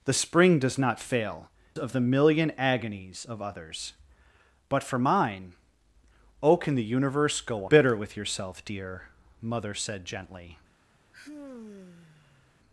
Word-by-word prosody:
The 135 Hz, -, +1 dB
spring 170 Hz, +3 st, +5 dB
does 130 Hz, -1 st, -1 dB
not 120 Hz, -5 st, 0 dB
fail 100 Hz, -10 st, -4 dB, 0.3 s
of 145 Hz, -7 st, -6 dB
the 130 Hz, -, -1 dB
million 150 Hz, +5 st, +4 dB
agonies 115 Hz, -8 st, -3 dB
of 115 Hz, -3 st, -11 dB
others 85 Hz, -5 st, -10 dB, 0.8 s
but 140 Hz, -1 st, 0 dB
for 130 Hz, -2 st, -4 dB
mine 100 Hz, -9 st, +1 dB, 0.9 s
oh, 165 Hz, +4 st, +7 dB
can 150 Hz, -4 st, -2 dB
the 120 Hz, -, 0 dB
universe 140 Hz, +6 st, 0 dB
go 105 Hz, -6 st, -6 dB
bitter 130 Hz, +1 st, +6 dB
with 105 Hz, 0 st, -10 dB
yourself, 100 Hz, -2 st, -6 dB
dear,' 95 Hz, -4 st, -10 dB, 0.4 s
mother 115 Hz, -3 st, -6 dB
said 100 Hz, -3 st, -6 dB
gently. 90 Hz, -2 st, -13 dB
115 Hz, 125 wpm, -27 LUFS, 95-135 Hz, 0.9 s, oh